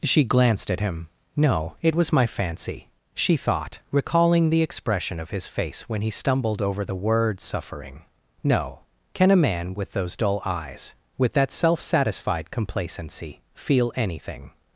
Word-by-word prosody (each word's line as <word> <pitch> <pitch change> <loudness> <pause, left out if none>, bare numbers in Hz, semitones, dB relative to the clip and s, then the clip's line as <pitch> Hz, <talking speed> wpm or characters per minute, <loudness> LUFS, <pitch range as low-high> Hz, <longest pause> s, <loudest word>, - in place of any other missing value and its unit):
She 150 - +5
glanced 120 -5 +3
at 90 - -1
him. 85 -6 -4 0.3
"No, 130 - +1
it 165 -1 +3
was 170 0 +2
my 130 - +5
fancy," 90 -7 -4 0.2
she - - +3
thought, - - -3
recalling 170 +3 +4
the 165 +1 +3
expression 100 - -2
of 80 +1 -8
his 95 -3 -3
face - - -4
when 110 -2 -3
he 110 - -1
stumbled 115 -2 0
over 100 0 -1
the 95 - -5
word 110 +1 +1
"suffering." - - -6 0.4
"No; - - 0 0.3
can 185 +1 +5
a 195 - +7
man 95 - +1
with 100 0 -6
those 90 -4 -3
dull 100 -2 0
eyes, 80 -8 -4 0.2
with 125 -3 +1
that 140 -2 +2
self 165 0 +3
satisfied 105 - 0
complacency, 90 -7 -4
feel 125 -4 +1
anything?" 85 - -5
110 Hz, 160 wpm, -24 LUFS, 90-140 Hz, 0.4 s, a